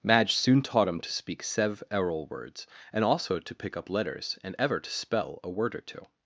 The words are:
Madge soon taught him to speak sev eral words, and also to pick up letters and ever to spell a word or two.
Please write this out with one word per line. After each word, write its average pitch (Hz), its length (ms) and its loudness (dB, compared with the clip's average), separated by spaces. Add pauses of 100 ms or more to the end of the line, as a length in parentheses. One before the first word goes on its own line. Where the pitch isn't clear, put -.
Madge 110 300 6
soon 131 280 6
taught 110 260 4
him 87 120 -2
to - 120 -10
speak - 320 -8
sev 104 480 -2
eral 87 380 0
words, 64 360 -12 (260)
and 110 120 2
also 101 360 2
to - 160 -12
pick - 220 -8
up 87 120 -10
letters - 540 -4
and 95 140 -8
ever 123 220 0
to - 100 -10
spell 73 540 -4
a 90 60 -6
word 104 260 -2
or - 60 -8
two. 92 240 -16 (200)